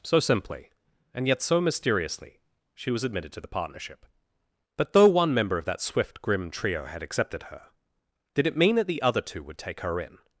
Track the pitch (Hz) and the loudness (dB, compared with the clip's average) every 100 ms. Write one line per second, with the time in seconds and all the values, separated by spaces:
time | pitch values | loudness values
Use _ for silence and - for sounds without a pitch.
0 | - 165 - 113 - 69 - _ _ _ | 2 0 2 -2 -2 -14 -14 _ _ _
1 | _ 123 127 127 - 170 175 - 127 101 | _ -4 0 0 2 2 2 0 0 0
2 | 78 - - _ _ _ _ - - 117 | 0 -8 -14 _ _ _ _ -10 -4 -2
3 | 127 98 - - - 95 82 - - - | -2 -4 -6 -14 -8 -6 -6 -10 -16 -16
4 | - _ _ _ _ _ _ - 151 202 | -20 _ _ _ _ _ _ -6 4 8
5 | 208 175 170 123 101 90 82 90 - - | 8 8 4 2 2 0 -2 -6 -2 -2
6 | 107 - - 98 87 - 107 82 69 82 | -2 -4 -2 -2 -2 -4 -4 -4 -6 -10
7 | 80 - - 82 - 71 - _ _ _ | -6 -4 -4 -6 -12 -18 -20 _ _ _
8 | _ _ _ - 151 151 180 226 185 165 | _ _ _ -2 0 4 4 4 0 0
9 | 127 123 - 85 71 76 - 82 92 87 | 0 0 -6 -12 -12 -12 -10 -6 -4 -4
10 | 78 90 _ _ | -6 -14 _ _